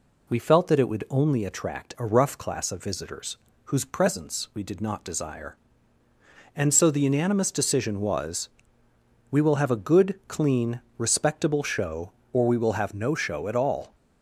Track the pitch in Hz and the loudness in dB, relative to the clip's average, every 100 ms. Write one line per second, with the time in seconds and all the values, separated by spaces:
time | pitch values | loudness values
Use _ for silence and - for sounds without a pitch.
0 | _ _ _ 120 - 156 170 147 117 104 | _ _ _ -4 4 4 6 2 2 -2
1 | - 135 151 131 95 - 92 69 - - | -2 0 2 0 -2 -6 -8 -8 -14 -10
2 | 117 117 143 - - 87 - 90 101 92 | 2 4 4 -2 -8 -6 -8 -8 -8 -8
3 | 80 71 - - _ _ - 135 - - | -10 -12 -12 -14 _ _ -4 -4 -2 0
4 | 190 92 76 - - 107 95 98 107 104 | 0 0 -10 -10 -8 -10 -8 -6 -4 -6
5 | - - 80 78 73 - _ _ _ _ | -6 -8 -8 -10 -14 -16 _ _ _ _
6 | _ _ _ - - - 147 - 170 147 | _ _ _ -20 -16 -2 2 6 4 4
7 | 139 143 180 202 185 - - 139 113 101 | 2 2 2 0 0 -2 0 0 0 -2
8 | 104 76 78 - - _ _ _ _ _ | -2 -2 -4 -8 -10 _ _ _ _ _
9 | _ _ _ 139 156 143 143 117 98 175 | _ _ _ 2 2 2 0 -2 4 4
10 | 196 190 - - 151 127 117 120 _ - | 4 -2 -10 0 2 2 0 -4 _ -6
11 | 113 - 151 - 151 147 - - 87 80 | -2 0 0 0 0 0 -2 -4 -4 -6
12 | 87 _ _ 123 120 120 113 104 101 101 | -10 _ _ 2 2 4 2 0 -4 -4
13 | 117 156 - 76 90 120 135 73 - _ | -4 -2 -4 -6 -4 -2 -2 -2 -8 _
14 | _ _ | _ _